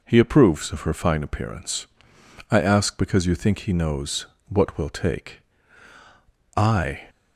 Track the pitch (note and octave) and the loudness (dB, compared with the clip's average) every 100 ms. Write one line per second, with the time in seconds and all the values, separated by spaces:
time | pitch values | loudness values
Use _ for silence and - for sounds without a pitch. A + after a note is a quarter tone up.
0 | _ A#2 A2+ D#3 A2 D2+ - D#2 D#2+ D2+ | _ 4 6 6 6 4 -6 -6 -6 -2
1 | F2 D#2 C#2+ - A1+ - - - - _ | -2 -2 -4 -8 -10 -10 -10 -10 -12 _
2 | _ _ - - - G#2+ E2+ G#2 - - | _ _ -20 -20 0 0 4 2 0 -4
3 | F#2+ G2+ F2 F2 A2 F#2+ - F2 D#2+ C#2 | -2 0 0 0 0 -2 -2 -2 -2 -4
4 | C#2+ - - _ _ G2+ - - D2 - | -6 -10 -12 _ _ -2 -2 -2 -8 -4
5 | F2+ A#1+ - - _ _ _ _ - - | -4 -4 -10 -20 _ _ _ _ -20 -20
6 | - _ _ _ _ - G#2+ G#2+ C#2+ D2 | -20 _ _ _ _ 0 2 2 -2 -6
7 | - _ _ | -14 _ _